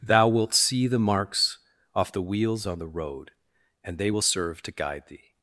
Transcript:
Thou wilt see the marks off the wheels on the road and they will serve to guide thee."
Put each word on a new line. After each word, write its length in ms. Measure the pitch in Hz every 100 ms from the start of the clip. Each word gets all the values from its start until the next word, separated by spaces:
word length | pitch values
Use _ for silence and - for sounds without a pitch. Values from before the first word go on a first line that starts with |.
Thou 260 | 107 110 113
wilt 260 | 113 110
see 340 | - - 127 127
the 120 | 123
marks 600 | 104 98 101 - - - _ _ _
off 180 | - 92
the 100 | 95
wheels 440 | 90 104 110 110
on 140 | 101 87
the 80 | 82
road 440 | 82 76 69 69 _ _ _ _ _
and 160 | - 85
they 140 | 101
will 140 | 104
serve 420 | 101 95 85 82
to 80 | -
guide 320 | - 73 73 -
thee." 240 | 73 _ _